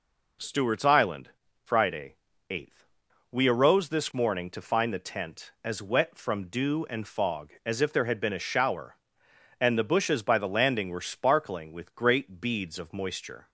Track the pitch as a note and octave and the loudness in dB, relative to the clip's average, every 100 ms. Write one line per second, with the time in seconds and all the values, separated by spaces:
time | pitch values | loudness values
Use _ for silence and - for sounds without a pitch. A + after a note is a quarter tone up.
0 | _ _ _ _ - C#3+ B2 A2 C#3+ D3 | _ _ _ _ -6 -2 0 2 6 6
1 | G#2 D2 B1+ _ _ _ _ A2+ G2+ D#2+ | 4 -2 -14 _ _ _ _ 2 2 -2
2 | C#2 _ _ _ _ F2+ C#2 _ _ _ | -12 _ _ _ _ -10 -10 _ _ _
3 | _ _ _ A#2+ C3 A#2+ C#3 F#3+ D#3+ D#3 | _ _ _ 2 2 6 6 4 0 -4
4 | - B2+ A#2 F#2 F2+ - - A2+ A#2 F#2+ | -4 0 0 0 -4 -10 -2 0 0 -4
5 | - G#2 E2 - - _ A2+ G#2 G2 B2 | -6 -8 -8 -10 -20 _ -8 -8 0 0
6 | D#3+ - - G2+ F2+ A#2 C#3 D3+ - A2 | 0 -4 -4 -4 -4 -4 -2 -2 -4 -8
7 | G#2 - F#2+ D2+ D2+ - A#2 A#2 D3 D3+ | -8 -2 -2 -2 -10 -10 -6 -2 0 0
8 | A#2 A2 G#2+ F#2+ - B2+ C3 F2 B1 _ | 0 -2 -2 -4 -2 0 0 -2 -8 _
9 | _ _ _ _ _ _ B2 A2+ G#2+ F3+ | _ _ _ _ _ _ 2 2 2 0
10 | - C#3 G#2+ A2 G2 G#2 C3+ A#2 F#2 F2 | 2 0 2 2 2 2 2 2 -4 -6
11 | - - B2+ D3+ - F2+ D#2 E2 - - | -8 -2 2 2 0 -8 -8 -12 -14 0
12 | A#2+ C3 C#3 F2+ A#2+ A2+ F2+ E2 E2 G2 | 2 2 -2 -8 -4 -4 -4 -8 -10 -6
13 | F#2+ - - A#1+ _ | -6 -6 -12 -16 _